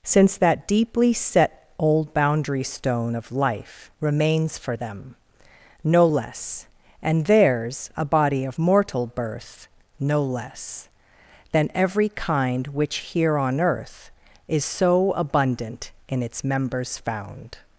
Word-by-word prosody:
Since 195 0 +6
that 170 -3 +2
deeply 230 +3 +3
set 225 - +3 0.2
Old 155 -2 +1
boundary 145 -2 +1
stone 120 -3 -2
of 115 0 -9
life 130 -5 -3
remains 155 +1 +1
for 120 -3 -5
them 110 -5 -11 0.7
No 170 +2 +6
less, 150 -4 -1 0.4
and 160 -1 0
theirs 135 - +3
a 160 - -2
body 145 -3 +2
of 135 +3 -7
mortal 170 -8 +2
birth 115 -2 -9 0.3
No 145 +1 +1
less, 125 -3 -6 0.6
than 155 -2 +2
every 200 +3 +2
kind 135 -9 -2
which 145 +1 -2
here 160 -3 0
on 135 +2 -1
earth 175 -2 -3 0.4
Is 150 -3 0
so 185 0 +3
abundant 130 -7 -2 0.2
in 125 -2 -2
its 115 - -6
members 130 -2 -3
found. 110 -3 -9
145 Hz, 125 wpm, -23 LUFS, 125-165 Hz, 0.7 s, Since